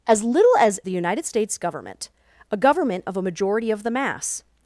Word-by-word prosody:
As 220 Hz, -2 st, +4 dB
little 405 Hz, -, +5 dB
as 210 Hz, -1 st, +4 dB
the 190 Hz, -, -8 dB
United 180 Hz, -, -3 dB
States 220 Hz, -2 st, -2 dB
Government 170 Hz, -3 st, -9 dB, 0.4 s
a -, -, -1 dB
government 270 Hz, -, +2 dB
of 195 Hz, -, -7 dB
a 190 Hz, -, -3 dB
majority 200 Hz, +5 st, -2 dB
of 210 Hz, -1 st, -4 dB
the 235 Hz, -, -3 dB
mass. 265 Hz, +3 st, -3 dB
215 Hz, 195 wpm, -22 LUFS, 190-255 Hz, 0.4 s, little